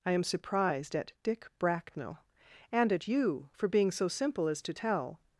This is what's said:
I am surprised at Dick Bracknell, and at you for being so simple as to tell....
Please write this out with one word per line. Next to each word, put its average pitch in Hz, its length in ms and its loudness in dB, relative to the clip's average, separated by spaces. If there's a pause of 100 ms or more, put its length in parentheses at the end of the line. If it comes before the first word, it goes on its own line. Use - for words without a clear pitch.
I 185 60 2
am 180 120 4
surprised 175 720 -2
at - 280 -4
Dick - 240 -4 (120)
Bracknell, 170 600 -2 (520)
and 233 220 4
at 175 160 0
you 208 440 0
for - 160 -2
being 196 240 4
so 185 160 -2
simple 202 400 -2
as 151 160 -2
to 165 100 -6
tell.... 165 480 -4 (200)